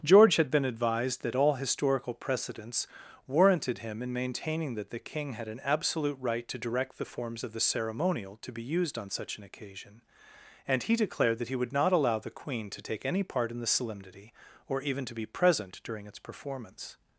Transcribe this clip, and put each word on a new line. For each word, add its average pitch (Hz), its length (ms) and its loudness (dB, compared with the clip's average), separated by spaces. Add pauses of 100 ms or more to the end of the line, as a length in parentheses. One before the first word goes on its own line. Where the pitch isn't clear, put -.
George 190 340 10
had 147 140 4
been 143 140 4
advised 117 580 0
that 120 140 -2
all 143 200 4
historical 135 580 0
precedents 120 720 -4 (420)
warranted 156 520 4
him 110 220 -6
in 123 120 -4
maintaining 127 600 -4
that 104 160 -6
the 120 100 -6
King 147 340 -8
had 110 120 -8
an 110 140 -10
absolute 147 600 0
right 120 260 -2
to 127 100 -8
direct 123 400 -2
the 139 60 -4
forms 117 400 -6
of 113 80 -8
the 110 80 -6
ceremonial 113 800 -2
to - 120 -10
be 117 120 -8
used 156 360 -2
on 101 120 -8
such - 260 -6
an 104 80 -14
occasion, 101 560 -16 (680)
and 131 180 2
he 226 120 4
declared 127 420 2
that 117 120 -4
he 131 60 -2
would 123 180 -2
not 151 180 4
allow 131 260 4
the 107 120 -6
Queen 113 400 -6
to - 100 -12
take 107 240 -6
any 170 180 0
part 120 300 -2
in 120 80 -6
the 117 60 -4
solemnity 101 680 -4 (360)
or 135 120 0
even 135 240 -2
to 120 100 -8
be 113 120 -4
present 135 580 2
during 107 220 -6
its 104 120 -14
performance. - 800 -10 (240)